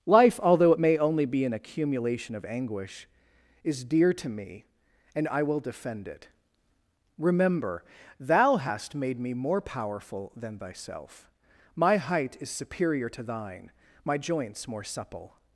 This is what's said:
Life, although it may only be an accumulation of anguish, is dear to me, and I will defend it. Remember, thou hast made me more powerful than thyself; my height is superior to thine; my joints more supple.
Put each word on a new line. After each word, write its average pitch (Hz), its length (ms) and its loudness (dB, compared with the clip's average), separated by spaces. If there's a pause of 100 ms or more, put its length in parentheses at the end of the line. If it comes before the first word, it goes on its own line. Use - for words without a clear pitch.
Life, 220 360 8
although 175 320 8
it 160 60 4
may 160 180 6
only 151 280 2
be 131 200 0
an 123 80 -2
accumulation 120 800 -4
of 101 100 -10
anguish, 107 600 -8 (560)
is 135 200 -2
dear 160 300 4
to 160 160 -8
me, 98 360 -12 (480)
and 156 140 -2
I 147 160 0
will 147 160 -2
defend 113 480 -10
it. 76 220 -16 (880)
Remember, 170 680 0 (360)
thou 202 360 4
hast 117 400 -6
made 131 240 -4
me 123 140 -6
more 139 280 -2
powerful 104 760 -8
than 113 220 -10
thyself; 92 720 -14 (460)
my 180 220 4
height 151 420 -2
is 131 100 -10
superior 143 600 -4
to - 120 -12
thine; 104 500 -10 (320)
my 143 140 -2
joints 143 500 -6
more 107 160 -8
supple. - 520 -12 (200)